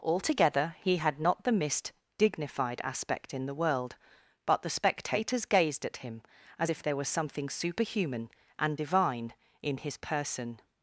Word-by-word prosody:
Altogether, 165 Hz, -, +3 dB
he 185 Hz, -1 st, +3 dB
had 155 Hz, -3 st, +1 dB
not 170 Hz, +3 st, +2 dB
the 250 Hz, -, +2 dB
mist 150 Hz, -, +1 dB, 0.3 s
dignified 145 Hz, -, +1 dB
aspect -, -, -4 dB
in 130 Hz, -1 st, -4 dB
the 140 Hz, -, -4 dB
world; 140 Hz, -5 st, 0 dB, 0.5 s
but -, -, +4 dB
the -, -, -4 dB
spectators 220 Hz, +2 st, +1 dB
gazed 165 Hz, -8 st, +4 dB
at -, -, -5 dB
him 115 Hz, -3 st, -10 dB, 0.4 s
as 165 Hz, 0 st, +1 dB
if 160 Hz, -, -2 dB
there 145 Hz, -2 st, 0 dB
was 140 Hz, -2 st, -1 dB
something 150 Hz, -3 st, -2 dB
superhuman 170 Hz, -, -2 dB, 0.3 s
and 155 Hz, 0 st, +1 dB
divine 150 Hz, -7 st, +1 dB, 0.3 s
in 145 Hz, -3 st, -2 dB
his 145 Hz, 0 st, -6 dB
person. 125 Hz, -6 st, -3 dB
150 Hz, 155 wpm, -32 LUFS, 135-175 Hz, 0.5 s, but